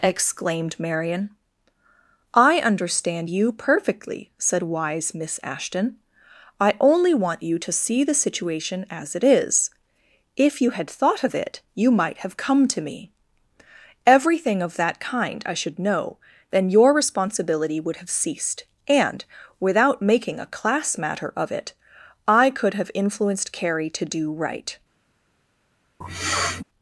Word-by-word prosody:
exclaimed 165 -3 0
Marion. 165 +4 -3 1.0
"I 280 +7 +7
understand 175 - -1
you 200 +7 0
perfectly," 280 - -2
said 180 0 +1
wise 160 -1 -3
Miss 160 -1 -6
Ashton; 225 +6 -5 0.6
"I 200 +1 +3
only 330 +6 +5
want 180 - -1
you 165 0 -2
to 180 - -7
see 235 +10 +2
the 310 - +1
situation 185 - -1
as 145 - -9
it 175 +7 -2
is. 470 - +5 0.7
If 285 +1 +2
you 245 - +4
had - - -6
thought - - +1
of - - -2
it, - - -5 0.2
you 230 +5 +3
might 225 - +1
have 190 -1 -10
come 275 0 +3
to 255 - -1
me. - - -12 0.9
Everything 265 - +5
of 175 -1 -6
that 170 -1 -1
kind 240 -3 -4
I 180 - -4
should 165 -2 -5
know, 200 +2 -2 0.3
then 190 -1 +2
your 225 +8 +8
responsibility 190 - -1
would 165 +1 -6
have 175 0 -16
ceased, - - -2 0.2
and, 280 -1 +2 0.3
without 220 +8 +3
making 225 +4 +1
a - - -10
class - - -1
matter - - -5
of - - -4
it, - - -7 0.5
I 240 +5 +6
could 205 -6 -1
have 190 -2 -4
influenced 200 0 -1
Carrie 160 -3 -3
to 175 - -5
do 155 -1 -4
right. 155 -2 -7
195 Hz, 140 wpm, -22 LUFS, 170-250 Hz, 1.0 s, your